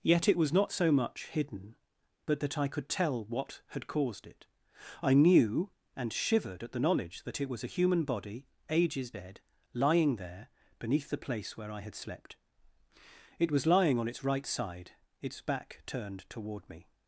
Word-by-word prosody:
Yet 170 +3 +5
it 200 -4 +6
was 155 -3 +2
not 200 +2 +4
so 170 -4 +3
much 135 -5 +1
hidden, 110 - -5 0.5
but 150 -1 +1
that 145 +1 -3
I 145 -1 +2
could 140 0 -7
tell 145 -11 +1
what 120 +5 -5
had - - -8
caused 135 -8 -2
it. - - -20 0.5
I 135 - +4
knew 155 - +7 0.3
and 120 -4 -4
shivered 155 - 0
at 120 - -9
the 125 - -4
knowledge 125 - 0
that - - -5
it 140 -1 -2
was 120 -4 -5
a - - -6
human 180 -2 +3
body, 120 -1 -5 0.2
ages 155 -6 +1
dead, 95 -3 -13 0.3
lying 145 +1 +4
there, 90 +3 -12 0.3
beneath 140 +5 0
the - - -2
place 115 -6 -6
where 105 -1 -9
I 105 -1 -7
had 105 +1 -11
slept. - - -10 1.0
It 170 -1 +2
was 145 +1 +2
lying 170 -7 +6
on 115 - -1
its 125 +3 -7
right 135 0 0
side, 90 -7 -3 0.3
its - - -7
back - - -5
turned 95 -2 -7
toward 105 -2 -9
me. - - -16
135 Hz, 185 wpm, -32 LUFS, 110-160 Hz, 1.0 s, knew